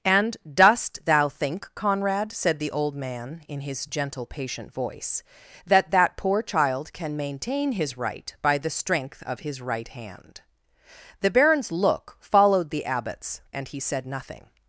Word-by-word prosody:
"And 200 +4 +4
dost 195 +10 +6
thou 150 -2 +5
think, 150 +5 -5
Conrad," 200 0 0
said 165 -8 0
the 150 -1 -3
old 150 0 -2
man, 130 +3 -8
in 145 -2 -8
his 135 -1 -5
gentle, 140 -3 -5
patient 130 -1 -8
voice, - - -4 0.4
"that 190 +1 +5
that 180 -2 +5
poor 195 +2 +1
child 150 - 0
can 155 -4 -6
maintain 235 - -3
his 150 - -3
right 125 - -6
by 145 -1 +4
the 160 +3 -4
strength 150 -3 -2
of 125 - -7
his 145 -4 -7
right 115 -2 -4
hand?" 110 -7 -15 0.8
The 195 - +2
Baron's 280 - +5
look 180 +4 0
followed 200 -5 +5
the 150 0 -4
Abbot's, 125 -3 -5
and 135 -1 -6
he 140 - -9
said 135 -1 -3
nothing. 135 -1 -10
150 Hz, 160 wpm, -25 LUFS, 135-195 Hz, 0.8 s, dost